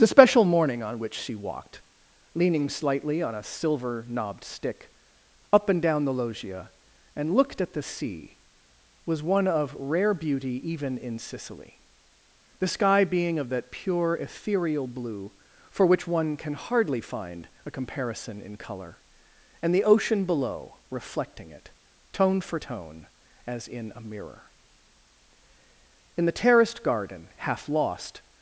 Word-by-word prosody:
The 225 - +11
special 255 -2 +10
morning 160 -9 +3
on 110 +2 -5
which 110 -1 -6
she 120 - -5
walked, 100 -1 -10 0.5
leaning 165 -4 +2
slightly 150 +3 -1
on 115 -9 -2
a 105 - -8
silver 125 -5 -3
knobbed 110 -4 -5
stick, - - -8 0.6
up 205 0 +6
and 185 -3 +4
down 155 -3 +2
the 135 - 0
loggia 110 -7 -6 0.4
and 155 +5 -1
looked 275 -6 +3
at 180 - -3
the 150 - -4
sea, - - -8 0.7
was 160 -2 -1
one 190 +4 +2
of 150 -5 0
rare 175 +10 +1
beauty 135 -6 -3
even 145 -6 -4
in 120 -2 -8
Sicily, - - -12 0.8
the 185 - 0
sky 200 +1 +5
being 175 -3 0
of 140 -4 -4
that 125 -1 -4
pure 175 -3 0
ethereal 165 -12 -2
blue 115 -5 -8 0.4
for 195 - +4
which 180 0 +4
one 160 -3 0
can 150 -1 -6
hardly 145 - 0
find 85 -6 -9 0.2
a - - -8
comparison 120 -4 -6
in 105 +1 -13
colour, 95 -6 -12 0.6
and 170 +1 +2
the 195 - +4
ocean 210 -1 +5
below 155 -9 -3
reflecting 80 - -7
it, 75 - -20 0.4
tone 190 -1 +3
for 170 -2 -5
tone, 85 - -9 0.4
as 120 -1 -6
in 115 -3 -10
a - - -14
mirror. 105 -2 -13 1.6
In 170 0 +2
the 170 - +3
terraced 235 +1 +5
garden, 95 -6 -3
half - - -4
lost - - -2
150 Hz, 145 wpm, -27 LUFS, 120-180 Hz, 1.6 s, The